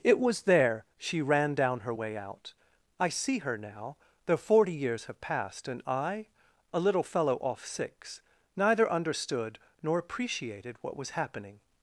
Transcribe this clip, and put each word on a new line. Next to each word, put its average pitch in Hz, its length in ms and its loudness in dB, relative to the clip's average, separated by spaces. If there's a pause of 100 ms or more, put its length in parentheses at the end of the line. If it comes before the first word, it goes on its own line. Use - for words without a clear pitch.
"It 240 160 6
was 247 220 0
there 131 440 4 (120)
she - 240 -4
ran 147 320 4
down 127 280 2
her 117 120 -4
way 110 240 -4
out. 98 380 -12 (460)
I 180 100 2
see 262 300 -2
her 131 180 -2
now, 104 400 -12 (280)
though 165 120 2
forty 214 360 4
years 127 320 -2
have - 160 -14
passed, 120 460 -4
and 123 180 -6
I, 165 420 -4 (460)
a 180 60 0
little 185 240 2
fellow 151 340 2
off 127 280 -4
six, - 560 -10 (340)
neither 214 340 4
understood 147 680 -2 (240)
nor 160 160 0
appreciated 120 840 -6
what - 160 -6
was 135 140 -8
happening. 110 480 -6 (240)